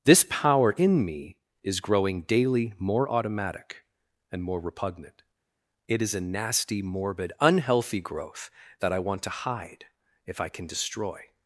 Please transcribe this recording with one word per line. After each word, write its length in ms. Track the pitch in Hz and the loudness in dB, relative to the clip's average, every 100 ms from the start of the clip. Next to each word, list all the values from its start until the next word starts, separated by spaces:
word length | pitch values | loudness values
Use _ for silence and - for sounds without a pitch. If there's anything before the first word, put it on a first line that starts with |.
This 220 | - - - | 8 8 6
power 440 | - 147 139 117 104 | 2 4 6 4 4
in 280 | 190 180 | 4 4
me 340 | 90 76 71 - _ _ | 2 -4 -12 -18 _ _
is 160 | 98 92 | -4 -4
growing 420 | - 104 98 92 | 2 2 2 -2
daily 500 | 82 117 127 127 117 95 | 0 2 2 0 -2 -4
more 320 | 95 110 139 | -2 0 0
automatic 760 | 117 110 104 95 - _ - _ _ _ _ _ | -2 -2 -4 -6 -8 _ -20 _ _ _ _ _
and 140 | 90 | -8
more 160 | 90 90 | -4 -4
repugnant. 640 | 85 - 98 85 73 _ _ _ _ _ _ _ - | -6 -6 -8 -8 -20 _ _ _ _ _ _ _ -4
It 140 | 113 | -2
is 140 | 110 | 0
a 60 | 101 | -4
nasty 600 | 90 98 110 113 - 104 | -6 -6 -2 -4 -2 -4
morbid 520 | 95 95 98 95 90 - | -4 -4 -4 -4 -8 4
unhealthy 600 | 151 180 127 120 - 101 | 4 4 2 0 2 -6
growth 480 | 85 78 78 - - - - _ | -4 -8 -8 -14 -18 -20 -20 _
that 120 | 92 | -2
I 60 | 92 | 0
want 240 | 92 95 | -2 -4
to 60 | - | -6
hide 560 | - 131 117 85 - - _ _ _ | -6 -6 -6 -10 -18 -20 _ _ _
if 160 | - - | -14 -8
I 80 | 85 | -8
can 180 | - 85 | -8 -10
destroy. 540 | - - 113 101 - - _ | -8 -6 -6 -8 -8 -18 _